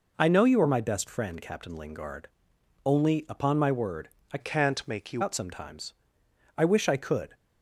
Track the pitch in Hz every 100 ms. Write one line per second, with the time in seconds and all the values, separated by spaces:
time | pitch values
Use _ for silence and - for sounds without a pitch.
0 | _ - 160 180 247 247 147 127 113 101
1 | - - 110 82 - 85 90 80 76 78
2 | 73 69 - _ _ _ _ _ 135 147
3 | 156 156 151 - 139 147 143 127 107 80
4 | 78 _ _ 143 - 156 143 135 - 107
5 | - 127 196 - 92 - 147 78 - _
6 | _ _ _ _ _ - 165 208 - 139
7 | - 127 73 - _ _